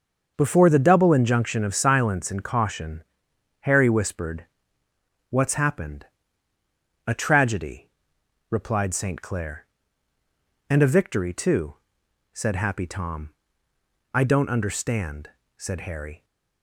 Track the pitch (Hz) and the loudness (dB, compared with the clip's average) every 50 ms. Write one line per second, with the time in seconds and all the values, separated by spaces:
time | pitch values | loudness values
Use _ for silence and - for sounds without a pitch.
0 | _ _ _ _ _ _ _ - 147 - - 175 180 175 151 143 127 165 185 185 | _ _ _ _ _ _ _ -2 -2 2 6 6 6 8 6 6 6 6 6 6
1 | 185 175 156 131 120 113 123 120 113 - - 113 104 101 98 - - 139 135 131 | 6 4 6 4 4 2 2 0 0 -2 -2 -4 -2 -2 -4 0 2 4 4 4
2 | 123 107 95 90 - - 95 98 - - - 120 110 98 - - 80 80 80 80 | 2 0 -2 -2 -4 -6 -8 -8 -6 -4 -2 -2 -2 -2 -4 -8 -10 -10 -10 -12
3 | - _ _ _ _ _ _ _ _ _ _ _ _ 143 139 139 135 120 110 110 | -16 _ _ _ _ _ _ _ _ _ _ _ _ 2 4 4 4 4 4 2
4 | 101 - - - 87 80 82 82 - _ _ _ _ _ _ _ _ _ _ _ | 0 -2 -6 -8 -8 -8 -8 -10 -12 _ _ _ _ _ _ _ _ _ _ _
5 | _ _ _ _ _ _ 120 127 135 - - - 147 147 - - 82 76 76 71 | _ _ _ _ _ _ -2 -2 -2 -2 -2 -2 -2 -4 -4 -6 -12 -10 -12 -14
6 | - _ _ _ _ _ _ _ _ _ _ _ _ _ _ _ _ _ _ _ | -18 _ _ _ _ _ _ _ _ _ _ _ _ _ _ _ _ _ _ _
7 | _ - 113 - - - 156 143 139 117 113 87 80 71 60 - _ _ _ _ | _ -6 -6 -6 0 2 4 4 4 2 0 -4 -6 -8 -12 -14 _ _ _ _
8 | _ _ _ _ _ _ _ _ _ _ 113 107 _ - 113 104 101 95 87 - | _ _ _ _ _ _ _ _ _ _ -6 -6 _ -2 -2 -2 0 -2 -4 -4
9 | - 98 87 - - - 98 90 82 76 73 - _ _ _ _ _ _ _ _ | -6 -6 -8 -8 -10 -8 -8 -6 -6 -8 -10 -14 _ _ _ _ _ _ _ _
10 | _ _ _ _ _ _ _ _ _ _ _ _ _ _ 139 147 147 131 139 190 | _ _ _ _ _ _ _ _ _ _ _ _ _ _ 2 4 4 4 4 2
11 | 190 - - 104 90 87 87 - - 180 160 98 78 76 - _ _ _ _ _ | 0 2 -4 -2 -2 -2 -6 -4 0 0 0 0 -2 -6 -12 _ _ _ _ _
12 | _ _ _ _ _ _ _ - - 110 98 90 107 101 95 - 92 82 - 95 | _ _ _ _ _ _ _ -6 -4 -4 -2 -2 -4 -4 -4 -6 -8 -8 -6 -8
13 | 90 85 80 78 78 76 _ _ _ _ _ _ _ _ _ _ _ _ _ _ | -8 -6 -8 -10 -12 -14 _ _ _ _ _ _ _ _ _ _ _ _ _ _
14 | _ _ - 127 135 123 139 139 143 - 123 120 101 98 - - - - 120 110 | _ _ -2 0 2 2 2 0 2 0 -2 -2 -2 -2 -6 -6 -6 -4 -4 -4
15 | 92 76 73 73 73 - _ _ _ _ _ _ - - 95 80 - 92 82 76 | -4 -6 -8 -12 -16 -18 _ _ _ _ _ _ -8 -8 -8 -8 -8 -10 -10 -10
16 | 76 76 76 _ _ _ _ _ _ _ _ _ | -12 -12 -16 _ _ _ _ _ _ _ _ _